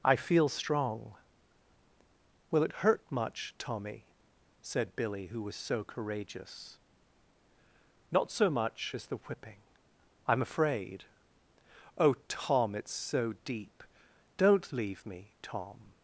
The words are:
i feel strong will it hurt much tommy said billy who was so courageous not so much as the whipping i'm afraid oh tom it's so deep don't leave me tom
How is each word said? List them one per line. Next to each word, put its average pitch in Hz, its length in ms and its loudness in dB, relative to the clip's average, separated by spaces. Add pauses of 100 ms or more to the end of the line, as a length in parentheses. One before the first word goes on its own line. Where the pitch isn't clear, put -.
i 135 120 6
feel 160 340 4
strong 113 640 -4 (1300)
will 156 140 4
it 160 140 -2
hurt 208 340 2
much - 460 -4
tommy 107 480 -6 (560)
said 117 340 -2
billy 101 320 -4
who 110 140 -6
was 104 140 -6
so 113 280 -4
courageous - 920 -8 (1300)
not 175 200 2
so 208 180 2
much 117 440 -2
as 120 140 -8
the 123 100 -6
whipping - 460 -14 (640)
i'm 123 160 4
afraid 120 640 -2 (920)
oh 147 180 6 (120)
tom 117 480 2
it's - 180 -6
so 117 400 -2 (100)
deep - 380 -8 (560)
don't 196 360 4
leave 104 340 -4
me 95 240 -12 (100)
tom 101 520 -10 (120)